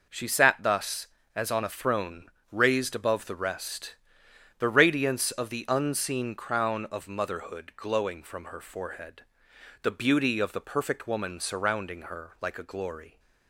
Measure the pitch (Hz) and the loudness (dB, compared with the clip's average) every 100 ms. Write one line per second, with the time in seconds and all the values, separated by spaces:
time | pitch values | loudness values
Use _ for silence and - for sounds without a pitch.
0 | _ - 117 - 135 - 110 101 - - | _ -8 -4 8 8 8 4 4 2 -8
1 | - _ _ 104 113 113 104 - 131 113 | -10 _ _ -4 0 0 -2 -2 0 0
2 | 87 85 - _ _ 104 123 131 127 117 | -2 -10 -18 _ _ 4 6 6 0 0
3 | 113 110 - 90 92 90 - - - - | 2 0 -2 -4 -4 -4 -8 -10 -12 -18
4 | _ _ - - - _ 120 117 165 147 | _ _ -20 -20 -20 _ 4 8 8 6
5 | 135 127 - - 113 120 - 131 147 139 | 0 0 -2 -2 -6 -6 0 2 2 -2
6 | - 131 120 107 - 117 113 110 110 104 | -2 -2 -4 -6 -2 0 2 0 -4 -8
7 | 98 101 101 87 - 85 80 - 107 110 | -6 -4 -2 -4 -6 -12 -14 -12 0 0
8 | 101 85 78 92 80 85 - 95 87 - | 0 -6 -12 -12 -10 -14 -12 -8 -8 -8
9 | 82 - - _ _ - - - 117 101 | -14 -16 -20 _ _ -20 -20 -4 -4 0
10 | 131 147 135 110 101 - - 147 139 127 | 2 4 4 2 0 -2 -2 -2 -2 -4
11 | - 113 95 87 - 95 104 110 92 87 | -2 -2 -2 -6 -6 0 0 0 -4 -10
12 | 73 85 80 - 90 - 85 98 92 80 | -10 -12 -14 -8 -8 -8 -10 -6 -6 -8
13 | 78 _ _ _ | -16 _ _ _